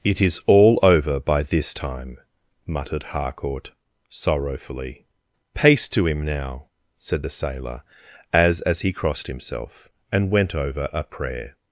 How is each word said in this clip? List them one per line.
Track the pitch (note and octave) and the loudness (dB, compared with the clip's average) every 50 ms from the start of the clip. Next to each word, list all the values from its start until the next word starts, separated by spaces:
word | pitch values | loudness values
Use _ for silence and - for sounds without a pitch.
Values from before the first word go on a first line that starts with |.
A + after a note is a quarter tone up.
| _ | _
"It | G2+ G2 - | 0 2 4
is | G2 F2+ - - _ | 2 2 2 0 _
all | - G2+ G2+ G#2 A2 A#2 - | 6 8 8 8 8 6 6
over | - F#2+ F2+ D#2+ C#2+ D2 C#2+ - | 6 6 6 6 4 0 -4 -2
by | - - D2+ D2 D2 | 0 0 0 0 0
this | - E2+ D#2+ C#2+ - - | 0 -2 -2 -2 -2 -8
time," | - - C#2+ B1+ B1+ C2 B1+ A#1+ - _ _ _ _ _ _ _ _ _ | -8 -8 -8 -8 -10 -12 -12 -16 -16 _ _ _ _ _ _ _ _ _
muttered | - D#2+ C#2+ C#2 - D#2 D2 - - - | -8 -6 -6 -6 -6 -8 -8 -8 -6 -6
Harcourt, | D2+ C#2 C2 - - - C#2 C2+ C2 - - _ _ _ _ _ _ _ _ | -6 -6 -6 -8 -8 -8 -6 -6 -8 -10 -16 _ _ _ _ _ _ _ _
sorrowfully. | - - - E2+ D#2 C#2+ C#2 C#2 C2+ - - - C2+ C2 C2 B1+ B1 _ _ _ _ _ _ _ _ _ _ _ _ | -18 -4 -2 0 0 0 -2 -4 -6 -8 -10 -12 -12 -10 -10 -12 -12 _ _ _ _ _ _ _ _ _ _ _ _
"Pace | - - D3+ D3 C#3 - - | 4 6 6 6 4 0 -2
to | - A2 F2+ | 0 0 2
him | E2 D2+ D2+ D2+ | 2 0 -2 -4
now!" | D2+ D2+ C#2+ C#2 C2 C2 C2 - _ _ _ _ _ _ | -4 -4 -4 -6 -8 -10 -12 -16 _ _ _ _ _ _
said | _ - - F2 D2+ | _ -6 -6 -4 -4
the | C#2+ C#2 - | -4 -6 -6
sailor, | - - C#2+ C2+ C2 C2 A#1+ B1 B1 _ _ _ _ - - - - _ _ | -6 -6 -6 -6 -8 -8 -10 -10 -12 _ _ _ _ -20 -20 -20 -20 _ _
as | - E2+ E2+ F2 E2+ - | 4 4 6 4 4 2
as | - F2 E2 - | 0 -2 -2 0
he | - F#2+ F2+ | -2 -4 -2
crossed | - - D#2 D2 - - | -2 -4 -4 -4 -4 -8
himself, | - C2 B1 - - C2 A1+ A1+ - _ - _ _ _ _ _ _ | -8 -10 -10 -10 -8 -8 -8 -10 -12 _ -20 _ _ _ _ _ _
and | - G2+ G2+ F#2+ | 0 0 0 2
went | G2+ G#2 G2 F#2 - | 2 2 2 0 -2
over | D#2 C#2+ C#2+ C2+ C#2+ D2 - | -4 -4 -4 -4 -4 -6 -4
a | - D#2+ | -4 -6
prayer. | - _ - - D2 C2 B1+ A#1+ A1 G1+ _ _ _ _ | -8 _ -8 -8 -8 -6 -6 -8 -10 -12 _ _ _ _